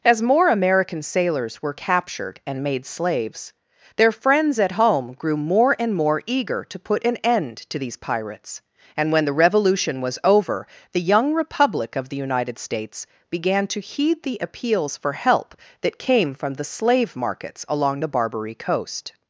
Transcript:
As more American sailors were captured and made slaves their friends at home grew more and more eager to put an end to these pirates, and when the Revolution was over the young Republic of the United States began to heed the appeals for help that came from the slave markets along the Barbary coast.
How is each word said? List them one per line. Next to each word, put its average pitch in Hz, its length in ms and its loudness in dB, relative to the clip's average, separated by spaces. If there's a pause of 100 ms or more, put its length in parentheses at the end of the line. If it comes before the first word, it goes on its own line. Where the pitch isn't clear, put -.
As 240 160 6
more 285 300 4
American 185 540 2
sailors 156 580 -2
were 143 140 -4
captured 175 720 -4
and 135 160 -4
made 135 220 -2
slaves 139 640 -4 (440)
their 226 160 4
friends 277 480 2
at 185 140 0
home 139 400 2
grew 156 220 -2
more 196 440 2
and 226 160 -2
more 151 320 2
eager 202 360 -2
to - 140 -14
put - 260 -2
an 240 200 0
end 170 340 0
to - 220 -8
these 123 180 -6
pirates, 110 640 -6 (340)
and 156 160 0
when 156 140 4
the 143 80 0
Revolution 175 680 2
was 127 220 -6
over 170 440 2 (240)
the 180 100 0
young 220 320 2
Republic 262 640 0
of 131 140 -4
the 139 80 -6
United 127 420 -2
States - 480 -8 (240)
began 185 340 0
to 202 140 -6
heed 302 420 -2
the 254 180 -6
appeals 196 580 -2
for 143 160 -4
help - 420 0 (260)
that - 160 -2
came 190 380 2
from 139 200 -6
the 139 140 -8
slave 240 460 0
markets 110 520 -6
along 139 340 0
the 143 140 -6
Barbary 113 400 -2
coast. - 600 -6 (160)